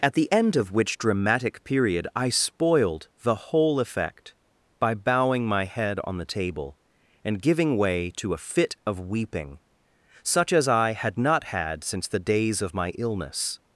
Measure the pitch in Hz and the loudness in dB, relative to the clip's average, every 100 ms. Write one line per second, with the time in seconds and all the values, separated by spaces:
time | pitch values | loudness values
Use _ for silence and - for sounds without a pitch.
0 | 139 160 156 214 226 160 95 104 107 - | 2 2 2 4 4 2 2 2 0 2
1 | 113 98 101 120 123 - - 135 117 85 | 0 2 2 2 -2 -6 -2 2 2 0
2 | 85 107 131 - - _ 165 160 101 78 | -2 -4 -2 0 -2 _ 2 4 2 -2
3 | - _ 120 107 - 160 156 139 120 - | -10 _ -2 -2 0 2 2 2 -2 -2
4 | 80 - - _ _ _ _ _ 117 107 | -4 -6 -20 _ _ _ _ _ -2 0
5 | 110 127 131 127 113 101 95 - 104 104 | 0 2 2 2 0 0 -2 -2 -2 -2
6 | - 92 82 104 90 76 69 - _ _ | -4 -6 -6 -4 -4 -4 -10 -12 _ _
7 | _ _ 107 104 131 165 160 113 98 90 | _ _ -4 0 2 2 2 2 2 0
8 | 87 - 101 82 - - 180 - - 92 | -2 -6 -4 -4 -2 0 0 -2 -6 -6
9 | 90 110 110 85 71 73 _ _ _ _ | -4 -4 -4 -6 -10 -16 _ _ _ _
10 | _ - - 175 175 170 135 113 113 110 | _ -10 -2 0 4 2 4 2 2 0
11 | 113 98 131 160 - 95 80 78 - 98 | -4 0 0 0 -2 -4 -4 -6 -6 -6
12 | - 104 87 107 110 104 98 90 87 - | -4 -4 0 2 2 0 -2 -2 -4 -4
13 | 117 104 71 - - - _ | -4 -4 -6 -6 -6 -6 _